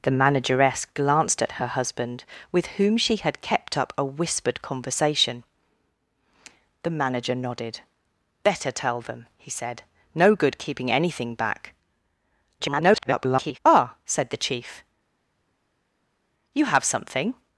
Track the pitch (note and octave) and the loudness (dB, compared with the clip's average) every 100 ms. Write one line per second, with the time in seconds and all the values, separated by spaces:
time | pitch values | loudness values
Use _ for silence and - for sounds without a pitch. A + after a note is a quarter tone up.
0 | - C3 C3+ C#3 B2 C3 C3+ - - - | 0 4 4 4 2 4 4 2 -8 -2
1 | C#3+ D3+ D3 - A2 - B2 C3 B2+ - | 2 2 2 0 -2 -2 -4 -2 -4 -6
2 | A#2+ B2 - - - F3+ - - G3+ A3+ | -6 -8 -14 -20 -2 -2 -2 0 2 2
3 | - A3 D#3 - - A3+ - D3 - - | 0 0 0 -4 -2 -2 -2 -4 -2 -2
4 | C#3 C#3 E3+ - - - - C3 B2 - | -4 -4 -4 -2 -2 -4 -8 -8 -6 0
5 | D3+ D3 - A#2+ _ _ _ _ _ _ | 0 2 0 -2 _ _ _ _ _ _
6 | _ _ _ _ - _ _ _ E3+ D#3+ | _ _ _ _ -20 _ _ _ -6 -2
7 | C3+ B2 A#2 B2 B2+ A#2+ A#2 - _ _ | -2 -2 -4 -4 -4 -6 -10 -12 _ _
8 | _ _ _ _ G#3 F#3 C#3 - C3 A#2+ | _ _ _ _ -2 0 -6 -4 -4 -4
9 | A#2 A#2+ A#2+ _ - - A#2+ A#2 _ _ | -8 -14 -16 _ -14 -10 -8 -10 _ _
10 | _ D#3 F#3+ G#3+ D3 - - C3+ B2+ B2 | _ 4 4 6 2 0 -10 -6 0 2
11 | F3 - A#2+ A2+ A2+ - - _ _ _ | 0 -2 -8 -4 -4 -4 -10 _ _ _
12 | _ _ _ _ _ _ - C#3 F3 G#3+ | _ _ _ _ _ _ -4 2 4 4
13 | - B2 C3 C3 - - - C#4+ B2+ - | 2 0 2 2 0 2 6 6 4 -8
14 | - - B2+ - - B2 - - _ _ | -6 -4 -2 -4 -4 -4 -8 -20 _ _
15 | _ _ _ _ _ _ _ _ _ _ | _ _ _ _ _ _ _ _ _ _
16 | _ _ _ _ _ - C#4 C#3 - A2 | _ _ _ _ _ 0 2 2 2 -4
17 | - C3 F#3 - _ | -4 -4 -4 -6 _